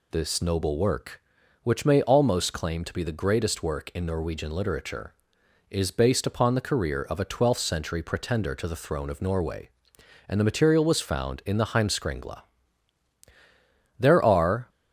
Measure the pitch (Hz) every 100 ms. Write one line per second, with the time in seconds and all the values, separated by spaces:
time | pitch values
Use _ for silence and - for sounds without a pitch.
0 | _ 82 78 - 87 85 78 73 101 76
1 | - - _ _ _ _ 120 117 147 143
2 | - 139 135 90 - - 85 82 85 -
3 | 82 78 95 113 110 - 82 71 - 90
4 | 85 80 82 80 78 80 101 78 - 57
5 | - _ _ _ _ _ _ 101 92 -
6 | 120 131 - - 123 127 - 127 80 69
7 | - 87 95 - 120 123 - 80 76 85
8 | - 95 - 117 82 67 87 80 - 73
9 | 71 - 92 95 78 - - _ _ _
10 | - - - 101 107 - 156 160 156 156
11 | - 69 67 65 - 104 110 117 104 -
12 | - 65 - - _ _ _ _ _ _
13 | _ _ - _ _ _ _ _ _ _
14 | 127 170 113 92 82 113 123 _ _